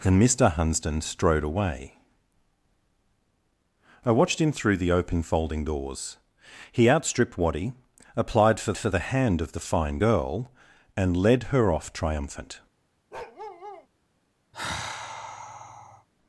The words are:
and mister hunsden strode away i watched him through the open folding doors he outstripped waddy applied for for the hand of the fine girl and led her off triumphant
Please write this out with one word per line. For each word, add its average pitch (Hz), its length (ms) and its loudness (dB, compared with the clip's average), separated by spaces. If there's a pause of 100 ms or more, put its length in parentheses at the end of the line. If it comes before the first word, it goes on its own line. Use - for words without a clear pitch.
and 95 140 6
mister 120 320 4
hunsden 80 540 -2
strode 80 400 0
away 76 560 -6 (2000)
i 123 60 0
watched 135 320 2
him 156 100 4
through 104 260 2
the 87 140 2
open 87 300 2
folding 80 420 -2
doors 67 540 -8 (540)
he 117 180 4
outstripped 127 480 0
waddy 85 360 -2 (420)
applied 110 440 4
for 107 180 -4
for - 140 -2
the 90 240 -2
hand 113 300 2
of 78 80 -8
the - 80 -8
fine 76 400 -2
girl 95 560 0 (420)
and 92 220 0
led 117 340 2
her 113 220 2
off - 180 -4
triumphant - 680 -6 (3750)